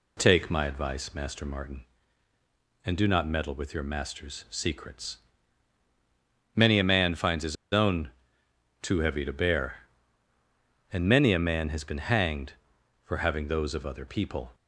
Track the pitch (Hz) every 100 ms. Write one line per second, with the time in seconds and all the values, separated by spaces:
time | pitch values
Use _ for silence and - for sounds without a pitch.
0 | _ - 113 90 - 80 71 71 71 67
1 | - 73 71 - 71 69 69 67 - _
2 | _ _ _ _ _ _ _ _ - 87
3 | 104 90 78 80 76 67 69 80 69 73
4 | 69 - 76 - - - 87 73 - -
5 | - - _ _ _ _ _ _ _ _
6 | _ _ _ _ _ - 113 107 95 95
7 | 90 85 87 80 78 76 _ 104 107 87
8 | 76 _ _ _ _ _ _ _ - 92
9 | 80 73 69 69 90 78 64 - _ _
10 | _ _ _ _ _ _ _ _ _ 95
11 | 90 131 139 87 85 80 78 78 - 73
12 | 76 117 87 73 69 - _ _ _ _
13 | _ 82 82 76 76 80 76 76 73 69
14 | 67 - 95 73 57 -